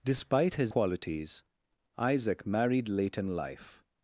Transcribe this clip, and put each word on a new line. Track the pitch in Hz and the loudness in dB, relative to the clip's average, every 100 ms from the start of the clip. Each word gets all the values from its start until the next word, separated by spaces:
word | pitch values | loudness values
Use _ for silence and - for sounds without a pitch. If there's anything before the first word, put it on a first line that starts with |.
Despite | 131 131 - 135 175 | 0 -2 2 2 4
his | - 120 | 0 0
qualities, | 113 98 90 - 78 78 - _ _ _ _ _ - | 2 2 0 -4 -6 -6 -12 _ _ _ _ _ -4
Isaac | 123 139 110 90 | 0 0 0 -2
married | 98 107 123 127 113 | -2 0 2 0 0
late | 98 98 - | 0 0 -2
in | 98 87 | -4 -4
life. | 69 65 - - _ _ | -6 -10 -18 -20 _ _